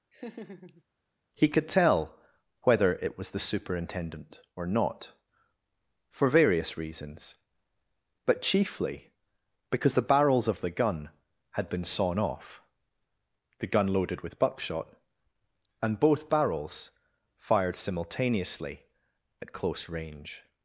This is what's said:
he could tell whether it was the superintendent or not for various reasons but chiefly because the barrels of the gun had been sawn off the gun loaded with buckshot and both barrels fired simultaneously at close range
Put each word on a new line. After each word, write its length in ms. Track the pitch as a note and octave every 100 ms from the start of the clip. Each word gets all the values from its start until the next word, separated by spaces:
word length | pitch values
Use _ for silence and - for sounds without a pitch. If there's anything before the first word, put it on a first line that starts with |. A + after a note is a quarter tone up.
| _ _ A#3+ A#3 F3 F#3 F3 E3+ _ _ _ _ _
he 140 | _ D3+
could 200 | D#3 D3+
tell 500 | F#3+ E3+ F2+ D#2 _ _ _ _ _
whether 320 | - A2 F#2+
it 240 | - F2+ -
was 120 | F#2+
the 80 | G2
superintendent 1000 | - G2+ - F2 E2+ F2+ E2+ D#2 D2 - _
or 120 | - F2
not 460 | A2 F#2+ - - _ _ _ _ _ _ _ _ _ _
for 200 | - C3+
various 480 | D3+ C#3 E2+ D#2 -
reasons 600 | D#2+ D#2+ D2 D2+ - - _ _ _ _ _ _ _ _
but 180 | - A#2+
chiefly 680 | - G3 G3 - D2 C#2+ - _ _ _ _ _ _
because 240 | B2 C#3+
the 80 | -
barrels 440 | A2+ C#3 D3 B2+ A2
of 140 | G2+
the 100 | F2+
gun 380 | E2+ A#2 E2 D2 _ _ _ _
had 160 | - F#2+
been 160 | F2+
sawn 340 | F2 - F#2 F2+
off 440 | F#2+ B1+ - - _ _ _ _ _ _ _ _ _ _
the 80 | F#2+
gun 200 | G#2+ G2
loaded 340 | F#2+ F2+ F2+
with 180 | E2+ -
buckshot 560 | C3 - - D#2+ - _ _ _ _ _ _ _ _ _
and 180 | A2+ G#2+
both 300 | D3+ D3 -
barrels 640 | D3+ C3+ D#2+ D2+ - - _ _ _ _ _
fired 380 | - G#2+ F2+
simultaneously 1080 | F2 - F2 E2+ - B2+ A2 F2 - C#2+ D2 _ _ _ _ _ _
at 140 | -
close 360 | - F#2 D2+ -
range 540 | E2 D#2+ D2+ C#2+ - _ _